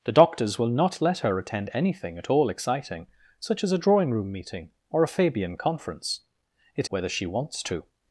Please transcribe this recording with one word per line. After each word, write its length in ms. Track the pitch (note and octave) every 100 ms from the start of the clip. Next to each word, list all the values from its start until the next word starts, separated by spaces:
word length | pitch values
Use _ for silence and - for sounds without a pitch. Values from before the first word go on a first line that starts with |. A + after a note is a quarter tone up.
The 80 | -
doctors 460 | B2 E3 - A2 G2+
will 100 | A#2
not 340 | A#2+ F#3 -
let 180 | D#3+ F3+
her 180 | A2+ F#2+
attend 320 | - G#2 G2+
anything 440 | A#2+ F#3 - F2 E2+
at 120 | -
all 200 | C#3 B2+
exciting, 580 | F#2 - C3 - E2+ - _ _ _
such 240 | - G#3+
as 80 | G3
a 60 | F#3
drawing 340 | G3 G3+ D#3+
room 200 | A2+ G2
meeting 400 | G2 - F#2 F2+ _ _
or 140 | D#3
a 40 | D#3+
Fabian 520 | - F3 B2 F2+ F2+
conference; 640 | - E3 - D#2 - - _ _ _ _ _ -
it 120 | -
whether 200 | G2 F2+
she 160 | - F2+
wants 380 | G2+ D3+ -
to. 220 | - F2+ - _ _